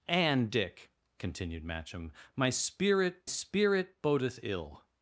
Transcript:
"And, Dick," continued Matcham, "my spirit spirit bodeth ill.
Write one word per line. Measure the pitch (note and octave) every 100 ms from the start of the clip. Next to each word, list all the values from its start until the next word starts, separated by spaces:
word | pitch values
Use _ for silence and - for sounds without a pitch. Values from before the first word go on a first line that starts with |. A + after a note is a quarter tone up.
| -
"And, | F3 D#3+ C3+ A2+
Dick," | A2 F#2 - - _ _ _
continued | F#2+ D#2+ F2+ E2
Matcham, | E2 E2 D#2+ F2+ E2 - -
"my | - B2+
spirit | - - - G3 G3 F#3 F3+
spirit | - - - G3 G#3 G3 F#3 _
bodeth | D3+ C#3+ B2 -
ill. | A2+ F#2+ D2+ D2+ _ _